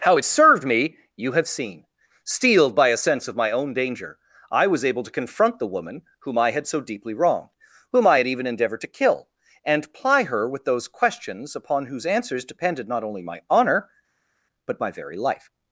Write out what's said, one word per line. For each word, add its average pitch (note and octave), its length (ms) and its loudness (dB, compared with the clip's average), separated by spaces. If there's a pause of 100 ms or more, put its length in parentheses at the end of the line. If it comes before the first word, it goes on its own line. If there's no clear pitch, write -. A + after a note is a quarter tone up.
"How F3 140 6
it C#3 100 0
served D4 400 6
me, C3 360 0 (160)
you B2+ 180 -6
have D#3+ 160 0
seen. G2+ 380 -10 (360)
Steeled E3+ 520 4
by C3+ 140 6
a A#2 100 2
sense C#3+ 280 -2
of A2+ 80 -10
my A2 160 0
own C3 220 -2
danger, A#2 460 -6 (320)
I D#3+ 160 2
was D3 180 0
able B2+ 180 0
to - 140 -10
confront G#3+ 420 0
the G2+ 140 -6
woman F#2+ 300 -8 (160)
whom B2+ 180 -6
I A#2 140 2
had C#3+ 160 -6
so D3+ 140 -4
deeply A2 340 -10
wronged, A#2+ 340 0 (440)
whom A#3+ 140 4
I D3+ 120 6
had B2+ 100 2
even B2+ 180 -4
endeavored A2+ 360 -2
to - 120 -12
kill, - 360 0 (340)
and D3+ 300 -2
ply C4+ 300 2
her B2 260 -2
with C3+ 160 -8
those B2 240 -2
questions C#3 680 -4
upon C#3 300 -4
whose B2+ 200 -10
answers F3 380 -4
depended C3+ 460 -6
not A2+ 160 -4
only G#2 160 -8
my E2+ 280 -12
honor, G3 400 2 (760)
but - 140 -8
my A2+ 140 -6
very D2+ 240 -12
life. A#2 340 -6 (220)